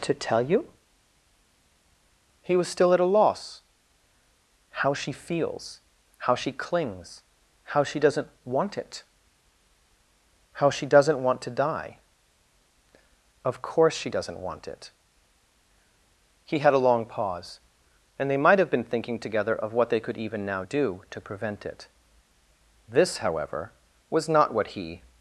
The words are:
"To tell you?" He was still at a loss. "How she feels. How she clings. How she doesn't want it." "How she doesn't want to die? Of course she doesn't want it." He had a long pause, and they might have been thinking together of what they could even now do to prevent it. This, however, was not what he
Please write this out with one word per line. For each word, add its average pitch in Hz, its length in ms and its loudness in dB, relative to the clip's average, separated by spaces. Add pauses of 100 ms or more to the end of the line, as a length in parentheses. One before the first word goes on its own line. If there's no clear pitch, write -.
"To - 140 -2
tell - 260 0
you?" 180 320 -2 (1700)
He 180 160 0
was 175 100 0
still 180 240 2
at 175 80 6
a 180 140 2
loss. 190 480 2 (1200)
"How 139 140 2
she - 160 -8
feels. - 680 -8 (440)
How 123 80 2
she 127 180 -2
clings. 113 720 -6 (540)
How 147 80 4
she 147 160 -4
doesn't 143 280 2 (160)
want 143 360 -4
it." - 240 -14 (1500)
"How 143 180 4
she 143 160 -6
doesn't 143 340 6
want 127 220 0
to 123 140 -8
die? 135 420 -4 (1500)
Of 127 160 -4
course 160 340 2
she - 140 -8
doesn't 92 320 -6
want 85 260 -10
it." - 220 -16 (1600)
He 160 140 -2
had 143 140 6
a 135 120 2
long 117 200 4
pause, 95 540 -8 (580)
and 139 120 -4
they 139 80 0
might 170 220 6
have 156 120 2
been 123 120 0
thinking 113 360 -4
together 104 360 -2
of 110 180 -6
what 117 160 2
they 113 100 2
could 110 180 -6
even 107 280 -6
now 98 180 -4
do 98 500 -2
to 107 120 -12
prevent 104 440 -8
it. - 240 -12 (960)
This, 139 320 2
however, 82 540 -4 (380)
was 160 180 0
not 151 240 4
what 104 160 0 (100)
he 85 240 -10 (180)